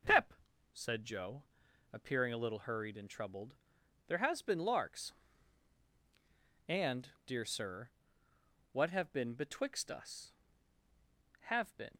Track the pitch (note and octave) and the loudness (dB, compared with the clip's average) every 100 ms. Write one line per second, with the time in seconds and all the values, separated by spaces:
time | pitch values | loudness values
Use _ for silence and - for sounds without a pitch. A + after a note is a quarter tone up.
0 | - G#4+ - - - _ _ - - A2+ | 10 8 8 -18 -20 _ _ -8 -2 -2
1 | A2+ G#2 F#2 C#3 - _ - - _ A2+ | -2 -4 -4 -8 -14 _ -20 -20 _ -14
2 | - C3+ B2 A#2 A#2 G#2+ - A2+ G#2+ G#2 | 0 2 2 2 0 -2 -2 -4 -4 -8
3 | G2+ - G#2 F#2+ A#2 - _ _ _ _ | -10 -6 -6 -6 -10 -14 _ _ _ _
4 | - F3 C4 E4+ - F3 F#3+ A#3 G2 - | -4 0 0 0 0 0 2 0 -2 -8
5 | - - - - - _ _ _ _ _ | -12 -14 -20 -20 -20 _ _ _ _ _
6 | _ - _ _ - _ - F3+ D#3 B2+ | _ -20 _ _ -20 _ -2 0 0 -2
7 | B2+ - - B2 A2 - G2+ F#2 A#2+ _ | -6 -20 -4 -2 -2 -4 -4 -6 -10 _
8 | _ _ _ _ _ _ _ B2+ D#3+ F#3+ | _ _ _ _ _ _ _ 0 2 2
9 | E3+ C#3+ A#2+ A#2+ D3 - C4+ - - - | 0 0 -2 -2 -6 -2 -2 -2 -6 -8
10 | - - - _ _ _ _ _ _ _ | -10 -14 -16 _ _ _ _ _ _ _
11 | _ _ _ - - A#3 G#3+ - G#2 | _ _ _ -20 -2 -2 -2 -8 -12